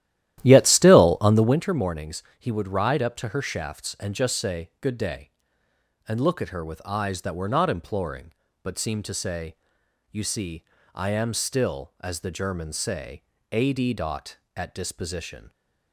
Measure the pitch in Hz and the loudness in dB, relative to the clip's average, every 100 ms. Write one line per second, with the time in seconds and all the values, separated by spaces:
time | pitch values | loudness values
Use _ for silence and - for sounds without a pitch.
0 | _ _ _ - 123 127 - - 175 170 | _ _ _ 0 8 10 10 6 10 10
1 | 85 - 104 110 110 147 180 165 92 80 | 10 6 4 6 4 2 0 -2 -2 -6
2 | 78 - _ _ 123 107 95 95 107 147 | -10 -12 _ _ -6 -6 -4 -2 0 0
3 | 120 - 113 - - 90 76 - - - | -4 -6 -8 -6 -6 -8 -8 -10 -14 -8
4 | 101 101 127 - 104 87 90 _ 135 120 | -8 -2 -2 -2 -4 -6 -10 _ -6 -4
5 | 98 67 71 _ _ _ _ _ _ _ | -6 -6 -14 _ _ _ _ _ _ _
6 | - 113 147 175 90 90 82 95 - 104 | -8 -2 -2 -2 -8 -8 -10 -10 -6 -4
7 | 101 92 95 85 98 139 175 92 - 104 | -4 -4 -6 -6 -2 0 0 -4 -4 -6
8 | 85 65 76 _ _ _ 95 92 117 107 | -4 -8 -16 _ _ _ -10 -6 -6 -6
9 | 101 98 101 85 82 - _ _ _ _ | -6 -6 -6 -6 -10 -16 _ _ _ _
10 | _ 104 104 - 92 82 _ _ _ - | _ -8 -6 -4 -6 -10 _ _ _ -6
11 | 95 104 117 107 - 135 113 69 67 _ | -2 -2 -2 -4 -4 -2 -2 -4 -12 _
12 | 92 85 95 82 95 87 80 76 - 87 | -10 -6 -8 -6 -6 -4 -8 -6 -6 -6
13 | 64 69 _ _ _ 110 135 135 123 110 | -10 -16 _ _ _ -2 0 0 -2 -2
14 | 80 73 - - _ - 87 - 90 - | -4 -6 -10 -20 _ -10 -10 -8 -10 -8
15 | 87 85 - 60 50 _ _ _ _ | -8 -8 -10 -16 -20 _ _ _ _